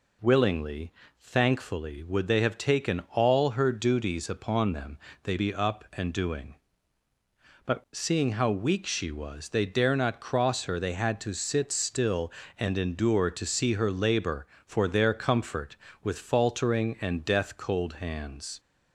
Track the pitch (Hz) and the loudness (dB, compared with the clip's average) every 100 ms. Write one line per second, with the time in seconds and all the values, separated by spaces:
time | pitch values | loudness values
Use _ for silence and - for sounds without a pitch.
0 | _ _ 110 135 117 82 76 73 85 _ | _ _ 4 6 6 0 -4 -8 -10 _
1 | - _ - 131 123 127 - 87 78 73 | -20 _ -2 2 2 2 -2 -6 -6 -10
2 | 82 98 92 110 113 - - 139 135 87 | -2 -2 2 2 2 0 0 2 2 -4
3 | - - 117 131 143 120 135 117 120 123 | -2 2 4 4 2 2 0 2 0 2
4 | 107 85 80 92 - 113 107 78 71 73 | 0 -4 -6 -8 -2 0 0 -2 -8 -14
5 | - - - 92 101 95 104 107 - - | -18 -10 -6 -2 -2 0 -2 -2 -14 -6
6 | 90 90 90 76 73 73 _ _ _ _ | -4 -2 -2 -4 -10 -20 _ _ _ _
7 | _ _ _ _ _ - - 123 _ - | _ _ _ _ _ -14 -6 -6 _ -10
8 | - 165 135 110 123 98 120 196 - - | -2 2 2 2 0 2 0 -2 -2 -4
9 | 85 73 73 71 - 113 101 123 127 135 | -4 -6 -8 -10 -2 -2 0 2 2 2
10 | 120 - - 127 127 123 - 87 92 87 | 0 -4 -2 2 2 0 -4 -2 -2 0
11 | 113 110 113 92 - 143 143 - - - | 0 -2 -6 -6 -2 -2 -2 -4 -2 0
12 | 117 90 85 - - - 101 95 92 87 | 0 0 -4 -8 -18 -4 -2 0 -2 0
13 | 113 107 87 - 90 - 123 104 110 92 | 2 4 2 -2 -4 0 0 2 0 2
14 | 107 113 90 73 - - _ - 98 104 | 2 2 0 -6 -10 -20 _ 0 2 4
15 | 110 110 - 120 - 80 73 - - - | 2 2 2 0 0 -8 -8 -16 -20 -8
16 | 107 90 - 123 120 120 123 113 113 113 | -6 -6 0 4 4 2 0 2 0 -2
17 | 98 87 80 101 95 - - 95 87 80 | -2 -2 2 2 2 -8 -2 -2 -2 -6
18 | 87 78 73 69 - - _ _ _ | -6 -6 -8 -12 -14 -14 _ _ _